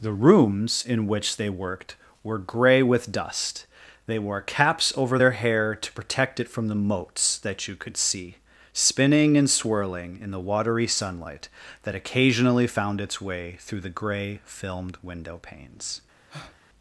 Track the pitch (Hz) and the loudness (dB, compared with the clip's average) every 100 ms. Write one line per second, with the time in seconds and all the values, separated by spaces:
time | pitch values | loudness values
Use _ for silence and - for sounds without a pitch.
0 | 107 101 131 202 113 98 113 - - 117 | -4 4 8 8 8 2 -2 -4 -2 -2
1 | 104 104 - - 104 92 92 92 - - | 0 -2 -2 -4 -6 -4 -6 -8 -12 -20
2 | _ _ 107 110 90 117 127 131 127 120 | _ _ -8 -8 -6 -2 2 4 4 2
3 | - 101 - - - - - _ - _ | 0 -8 -6 -6 -8 -10 -20 _ -20 _
4 | - 113 104 101 - - 147 165 - - | -8 -6 -4 -6 -6 2 2 2 -2 0
5 | 127 131 127 107 117 110 107 107 - - | 0 4 4 4 0 0 0 -4 -10 -12
6 | - - 139 - 120 - 110 104 101 98 | -6 -2 -2 -2 -6 -4 -2 0 0 -2
7 | 85 - - - 104 95 - 95 - - | -6 -4 -2 -2 -6 -6 -8 -10 -10 -4
8 | - 98 90 - _ _ _ - - - | -2 -4 -10 -18 _ _ _ 0 0 4
9 | 135 147 151 147 139 - 113 107 98 90 | 6 6 8 6 4 2 0 0 -2 -6
10 | 87 92 104 98 92 104 110 117 117 - | -10 -12 -10 -8 -2 0 0 0 0 -2
11 | 98 87 80 71 - - - - - 95 | -4 -8 -12 -14 -18 -20 -20 -10 -8 -8
12 | - 127 131 117 127 123 120 - 104 101 | -2 4 4 6 4 4 2 0 -2 -4
13 | 101 - 98 90 87 90 - 104 92 85 | -6 -8 -8 -8 -10 -14 -10 -10 -10 -6
14 | 107 101 101 104 - - 98 92 92 87 | -4 -4 -6 -10 -14 -12 -8 -8 -10 -12
15 | 90 85 80 85 - - 65 - - - | -14 -12 -12 -16 -18 -20 -20 -14 -12 -12
16 | _ _ _ - - _ _ _ | _ _ _ -20 -20 _ _ _